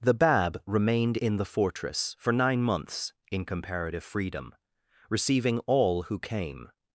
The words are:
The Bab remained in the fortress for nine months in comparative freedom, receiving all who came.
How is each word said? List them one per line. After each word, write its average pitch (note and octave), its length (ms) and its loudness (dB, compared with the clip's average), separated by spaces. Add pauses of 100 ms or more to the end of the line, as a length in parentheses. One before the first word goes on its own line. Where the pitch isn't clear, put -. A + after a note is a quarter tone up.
The A#2+ 120 4
Bab A2 500 2
remained A2+ 520 2
in A2 240 0
the G2 80 0
fortress - 720 -2
for A#2 160 0
nine B2+ 280 2
months - 520 -4 (180)
in F#2+ 140 -4
comparative E2+ 580 -6
freedom, D#2 500 -6 (540)
receiving A#2+ 520 0
all G#2 420 2
who F#2+ 180 -6
came. D2 500 -8 (240)